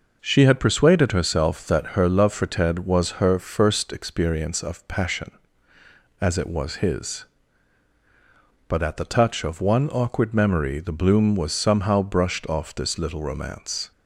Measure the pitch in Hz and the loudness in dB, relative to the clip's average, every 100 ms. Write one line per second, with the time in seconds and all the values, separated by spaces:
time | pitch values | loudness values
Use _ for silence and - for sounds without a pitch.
0 | _ _ - - 135 131 - - 147 180 | _ _ 0 6 6 6 2 4 4 6
1 | 135 92 85 87 80 - - 80 - - | 4 2 0 0 0 -2 -2 -2 0 0
2 | 90 92 104 - 92 - 85 85 90 90 | 2 4 2 0 -6 0 0 -2 0 0
3 | 87 - 92 92 - - 107 101 - - | 0 0 0 0 -2 2 2 2 -6 -10
4 | - - 82 80 78 82 82 85 - - | -8 -2 0 0 -4 -6 -8 -10 -8 -4
5 | 87 - - _ _ _ _ _ - _ | -4 -4 -10 _ _ _ _ _ -20 _
6 | _ _ 92 82 - 85 69 - 95 58 | _ _ -2 0 -4 -4 -6 -2 -2 -2
7 | - - - _ _ _ _ _ _ _ | -6 -12 -14 _ _ _ _ _ _ _
8 | _ _ _ _ _ _ _ 82 78 - | _ _ _ _ _ _ _ -2 -2 -4
9 | 82 - 117 - 78 82 95 117 147 123 | -2 2 2 0 -6 -2 0 2 0 -2
10 | 120 - 110 110 104 87 69 73 90 80 | -2 -2 0 2 2 0 -2 -4 -6 0
11 | 92 104 107 101 76 - - 104 95 101 | 4 4 4 2 -2 0 2 2 2 0
12 | 98 90 90 - - 78 73 - - - | 2 0 0 -2 -4 -4 -4 -8 -6 -4
13 | 80 78 73 71 71 - - - - _ | -6 -4 -8 -6 -8 -10 -10 -8 -10 _